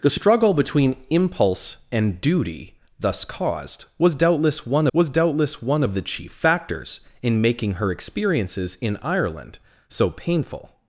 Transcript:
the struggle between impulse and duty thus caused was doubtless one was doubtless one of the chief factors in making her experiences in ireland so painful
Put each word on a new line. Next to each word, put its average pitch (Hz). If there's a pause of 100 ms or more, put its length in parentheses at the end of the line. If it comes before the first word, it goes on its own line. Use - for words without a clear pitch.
the 143
struggle 214
between 139 (160)
impulse 160 (120)
and 107
duty 104 (220)
thus 98
caused 85 (120)
was 170
doubtless 156
one 147
was 165
doubtless 156
one 143
of 104
the 95
chief 87
factors - (200)
in 117
making 113
her 95
experiences 104
in 104
ireland 95 (300)
so 98
painful - (180)